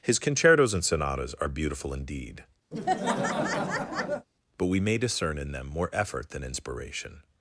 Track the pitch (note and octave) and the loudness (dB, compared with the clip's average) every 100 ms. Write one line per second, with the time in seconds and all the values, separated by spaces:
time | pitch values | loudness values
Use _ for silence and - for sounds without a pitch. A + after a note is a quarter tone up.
0 | - A#2 - C#3+ E3 D#3 B2+ G2 - D#2 | 2 2 2 6 8 8 6 4 2 2
1 | C#2+ C2 B1+ - D2 C2+ D2+ C#2+ C#2 C2+ | 2 -2 -4 -4 -4 0 -2 -2 -4 -4
2 | C2+ C#2+ A#1+ - - _ _ - - - | -6 -8 -8 -14 -20 _ _ -6 0 0
3 | A#4 B4 - - F4 - - - - - | 0 0 0 0 0 0 -2 -2 -4 -4
4 | - D4 - _ _ - F2+ F#2+ G#2 A2+ | -4 -6 -8 _ _ -2 0 2 2 2
5 | A#2+ - E2 D2 C#2+ C2+ C2+ D#2 F2+ - | 0 0 -2 -2 -4 -6 -6 -2 -2 0
6 | G#2 C2 - C#2+ C2 B1+ - B1 - - | -2 -4 -8 -8 -8 -8 -8 -8 -8 -10
7 | - D#2 _ _ | -10 -16 _ _